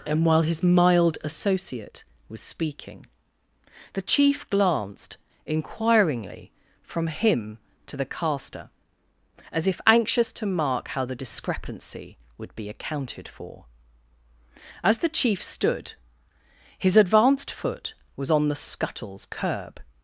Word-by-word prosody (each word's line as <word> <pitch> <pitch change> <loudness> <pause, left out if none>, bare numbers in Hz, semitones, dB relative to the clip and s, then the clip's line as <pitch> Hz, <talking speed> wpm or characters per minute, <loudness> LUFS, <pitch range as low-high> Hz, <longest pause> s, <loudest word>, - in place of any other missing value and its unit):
and 155 +2 0
While 160 0 +5
his 165 +2 -1
mild 175 -2 +5
associate 160 - -2 0.3
was 110 - -3
speaking, 155 -3 -4 0.9
the 195 - -3
chief 285 +8 +3
glanced, 175 - -1 0.3
inquiringly, 155 - 0 0.3
from 165 -1 -4
him 155 - -1 0.3
to 140 - -10
the 135 - -2
caster, 145 0 -5 0.8
as 160 +2 -2
if 190 - -1
anxious 230 0 +5
to 220 - -4
mark 155 -10 -2
how 130 -1 -3
the 130 +1 -7
discrepancy 125 -1 -2 0.2
would - - -12
be 105 -2 -8
accounted 135 +3 -7
for. - - -15 1.2
As 220 +1 +5
the 335 - +1
chief 245 - +3
stood, - - 0 0.8
his 185 +2 +3
advanced 220 +7 +5
foot - - -6 0.2
was 135 +1 -3
on 150 -1 +3
the 145 - -1
scuttle's 100 -8 -2
curb. - - -6
165 Hz, 120 wpm, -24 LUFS, 140-200 Hz, 1.2 s, While